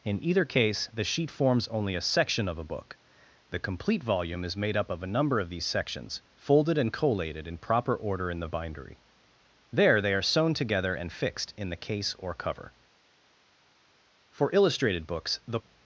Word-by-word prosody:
In 100 -3 -3
either 180 +2 +3
case 115 -7 +2
the 110 -1 -2
sheet 165 +7 -1
forms 130 -5 +2
only 105 -4 -2
a 85 - -3
section 110 -4 +2
of 85 -2 -4
a 85 - -8
book; - - -11 0.5
the - - -3
complete 175 - -2
volume 90 0 -1
is 90 +1 -5
made 105 +1 -1
up 105 - 0
of 90 - -6
a 95 +1 -6
number 145 -3 +2
of 90 - -4
these 85 -1 -7
sections, - - -3
folded 150 +3 +4
and 130 -7 +2
collated 85 - -1
in 85 0 -10
proper 115 +5 +1
order 95 -4 -3
in 85 - -6
the 85 -1 -6
bindery. 80 -5 -8 0.7
There 105 - +6
they 100 -1 +2
are 95 - +1
sewn 160 0 +4
together 95 -9 0
and 85 -1 -7
fixed - - -4
in 100 -3 -7
the 85 - -5
case 100 +4 -3
or - - -7
cover. - - -7 1.6
For 145 - +1
illustrated 145 - +4
books - - -2
the - - -3
100 Hz, 185 wpm, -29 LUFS, 85-130 Hz, 1.6 s, There